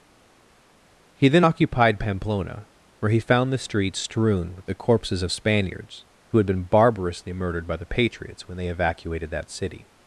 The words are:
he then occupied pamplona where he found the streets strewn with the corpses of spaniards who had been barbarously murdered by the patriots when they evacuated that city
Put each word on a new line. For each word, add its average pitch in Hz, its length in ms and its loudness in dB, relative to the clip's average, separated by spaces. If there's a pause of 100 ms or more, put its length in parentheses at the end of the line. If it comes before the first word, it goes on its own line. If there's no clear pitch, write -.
(1160)
he 139 120 6
then 170 160 6
occupied 123 560 2
pamplona 98 680 -4 (300)
where 107 120 0
he 113 80 4
found 127 340 2
the 131 60 -2
streets 98 400 -2
strewn 95 560 0
with 92 100 -20
the 98 80 -6
corpses 107 480 0
of 90 100 -4
spaniards - 760 -4 (240)
who 113 100 4
had 101 80 4
been 92 160 -2
barbarously 95 720 2
murdered 87 340 -6
by 82 100 -4
the - 80 -10
patriots - 600 -4
when 90 100 -12
they 90 100 -6
evacuated 85 600 -4
that 78 220 -8
city - 380 -10 (180)